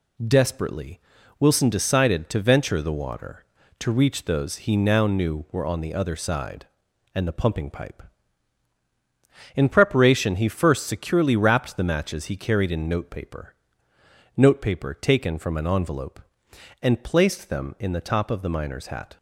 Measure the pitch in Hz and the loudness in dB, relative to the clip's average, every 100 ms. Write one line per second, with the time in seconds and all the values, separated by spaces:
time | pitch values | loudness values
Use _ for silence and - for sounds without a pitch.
0 | _ _ 113 135 131 - 90 76 67 90 | _ _ 2 4 4 -2 -6 -6 -12 -16
1 | _ _ _ _ 147 147 131 101 - 135 | _ _ _ _ 2 4 2 0 0 2
2 | 131 85 80 110 104 135 - 87 78 76 | 2 0 -2 -2 4 2 2 -2 -2 -4
3 | 67 58 50 - _ _ _ _ - 113 | -6 -10 -12 -18 _ _ _ _ -2 2
4 | 139 - - 78 71 - - 104 101 107 | 2 0 -2 -2 -2 -6 0 2 4 4
5 | 107 95 87 78 80 92 76 85 80 80 | 2 2 0 -4 -6 -6 -4 -4 -4 -4
6 | 90 80 - 80 65 - - _ _ _ | -4 -6 -4 -6 -6 -12 -20 _ _ _
7 | _ 98 90 - 117 98 71 - 52 - | _ -4 -4 0 -2 -2 -8 -10 -14 -16
8 | - _ _ _ _ _ _ _ _ _ | -20 _ _ _ _ _ _ _ _ _
9 | _ _ _ - - - 135 - 202 131 | _ _ _ -20 -8 0 4 6 4 6
10 | 127 131 107 92 110 - 170 139 - 110 | 6 6 0 0 -2 2 2 2 -2 -8
11 | - 175 151 110 107 120 - - 90 78 | 0 0 2 4 4 2 -2 -4 -2 -2
12 | - 78 - 98 - 107 95 80 80 85 | -4 -10 -8 -8 -2 0 0 -2 -2 -4
13 | - - - - - _ _ _ _ _ | -6 -14 -14 -16 -18 _ _ _ _ _
14 | _ _ _ - 135 135 113 90 67 - | _ _ _ 6 6 6 -2 -4 -8 -4
15 | - 131 90 80 90 80 80 95 85 69 | 0 0 0 -6 -4 -4 -2 -2 -2 -6
16 | 67 - _ _ _ - - - 131 117 | -10 -14 _ _ _ -20 -20 -4 0 0
17 | - 165 190 - - 73 67 - 95 85 | 0 2 2 0 -8 -6 -6 -8 -4 -4
18 | - 110 104 107 95 80 73 65 - 60 | -2 -4 -2 -4 -4 -4 -4 -8 -10 -12
19 | - - | -12 -20